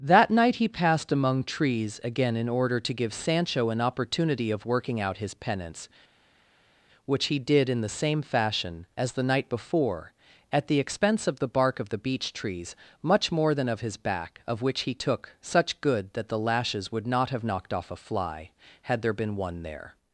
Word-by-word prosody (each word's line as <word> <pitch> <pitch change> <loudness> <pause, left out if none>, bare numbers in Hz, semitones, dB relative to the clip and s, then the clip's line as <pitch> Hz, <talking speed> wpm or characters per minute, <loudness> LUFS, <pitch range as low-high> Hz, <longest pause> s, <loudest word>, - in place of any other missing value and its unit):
That 190 +10 +9
night 230 +2 +6
he 230 - +2
passed 165 -6 +2
among 130 -2 +3
trees 115 -9 -1
again 120 0 0
in 115 +1 -1
order 125 0 +1
to 115 +3 -2
give 115 -3 -3
Sancho 165 -4 +1
an 115 +1 -1
opportunity 125 +1 0
of 105 -1 -3
working 120 0 -1
out 95 -2 -2
his 105 -3 -7
penance, 85 -5 -7 1.2
which 140 0 +2
he 150 -2 0
did 135 0 +4
in 120 -2 0
the 105 - -2
same 150 +9 0
fashion 105 - -1
as 125 0 -2
the 130 - -2
night 130 0 +2
before, 120 -4 -1 0.4
at 145 0 +2
the 150 -1 +3
expense 205 +10 +1
of 135 - 0
the 140 - -1
bark 130 +2 +2
of 120 -5 -5
the 110 - -4
beech 130 +4 -3
trees 90 -6 -7 0.2
much 195 +4 +4
more 155 -2 +3
than 135 -4 -1
of 115 -2 -2
his 115 -5 -5
back, - - -5
of 115 -1 -3
which 135 0 0
he 130 - -2
took - - -3
such 170 -1 +2
good 105 -10 0
that 115 - -6
the 110 - -2
lashes 110 -3 -1
would 110 0 -4
not 125 +1 +1
have 120 -3 -4
knocked 95 -4 -4
off - - -4
a - - -8
fly 80 0 -6 0.3
had 125 -2 -1
there 110 -2 0
been 105 -1 -3
one 85 -3 -5
there. 80 -2 -12
125 Hz, 200 wpm, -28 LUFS, 110-140 Hz, 1.2 s, That